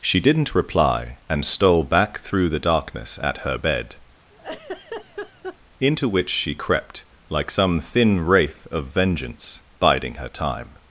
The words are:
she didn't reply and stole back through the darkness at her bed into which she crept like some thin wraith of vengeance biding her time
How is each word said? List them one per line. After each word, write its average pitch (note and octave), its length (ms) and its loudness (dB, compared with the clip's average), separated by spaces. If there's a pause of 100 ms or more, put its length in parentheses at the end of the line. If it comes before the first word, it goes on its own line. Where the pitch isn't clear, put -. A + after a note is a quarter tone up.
she - 180 0
didn't D3+ 360 2
reply C2 600 0 (120)
and D2 160 -2
stole F2 380 4
back F2 360 0
through F#2 300 0
the D2+ 100 -2
darkness D2+ 640 -2
at C#2 180 -4
her C2+ 180 -4
bed B1+ 420 -4 (1800)
into C#3+ 280 0
which F#2 220 0
she - 240 -4
crept - 500 -4 (240)
like D2+ 240 -4
some F#2 300 2
thin G#2 420 2
wraith E2 480 2
of C#2 220 -6
vengeance D#2+ 680 -2 (180)
biding C2+ 360 2
her B1+ 140 -10
time A#1+ 460 -6 (140)